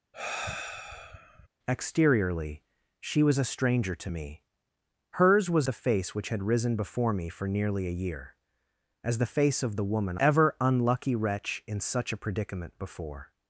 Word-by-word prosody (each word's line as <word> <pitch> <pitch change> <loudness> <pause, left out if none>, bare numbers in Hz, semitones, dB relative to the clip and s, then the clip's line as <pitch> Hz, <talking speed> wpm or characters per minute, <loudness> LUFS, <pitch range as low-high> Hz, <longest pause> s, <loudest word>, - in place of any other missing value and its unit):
Exteriorly, 90 - +1 0.4
she 150 - +1
was 145 -2 +5
a 135 - +3
stranger 125 -6 0
to 95 - -9
me; 80 -3 -9 0.7
hers 185 +1 +6
was 155 -5 +3
the 130 - 0
face 105 -5 -1
which 105 0 -4
had 105 -4 -4
risen 120 +1 +1
before 115 +2 -1
me 85 -4 -4
for 95 +3 -6
nearly 100 -2 -1
a 85 0 -5
year 80 -8 -7 0.7
as 115 0 -1
the 125 - +2
face 145 +1 +2
of 110 -5 -2
the 105 - -1
woman 100 -3 -2
ever 155 +2 +5
unlucky 125 0 +2
wretch 100 -3 -3
in 105 -1 -5
such 120 +4 -2
a 110 - -5
predicament 100 -4 -6
before? 75 -7 -11
110 Hz, 150 wpm, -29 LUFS, 95-125 Hz, 0.7 s, hers